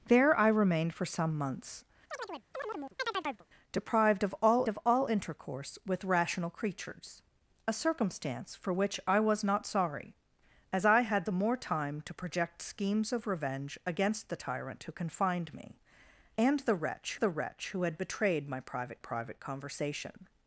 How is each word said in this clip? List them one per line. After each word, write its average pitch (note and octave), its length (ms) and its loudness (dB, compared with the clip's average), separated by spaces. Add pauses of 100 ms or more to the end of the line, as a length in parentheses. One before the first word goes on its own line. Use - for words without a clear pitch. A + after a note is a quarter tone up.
There C4 300 8
I G#3+ 100 6
remained F3+ 460 4
for - 120 -4
some D#3+ 320 -2
months, - 480 -6 (1900)
deprived G#3+ 520 4
of F#3+ 180 -2
all A#3+ 260 6
of G#3 160 -2
all C4 220 4
intercourse D#3+ 800 -4
with F#3 180 -2
rational F3 460 0
creatures; - 720 -8 (460)
a A3+ 80 0
circumstance F#3 800 -2
for - 180 -4
which G3 340 0
I G3+ 140 4
was G#3+ 240 2
not G3+ 220 0
sorry, E3 480 -2 (580)
as F#3+ 120 0
I A3 180 8
had G3+ 220 0
the F#3 140 -2
more A3+ 180 2
time D3+ 440 -2
to - 140 -12
project F3 480 -4
schemes G#3 500 -2
of A3+ 140 -4
revenge C#3 580 -4
against G3 440 0
the E3+ 80 -4
tyrant B2+ 480 -8
who E3 80 -10
confined F3 600 -2
me, - 260 -16 (600)
and C#4 220 4
the G#3+ 140 2
wretch - 420 -4
the A3 140 0
wretch - 420 -6
who F3+ 120 -2
had E3+ 140 -2
betrayed F3 500 0
my C3 140 -6
private B2+ 400 -8
private - 420 -8
conversation. D3 880 -8 (180)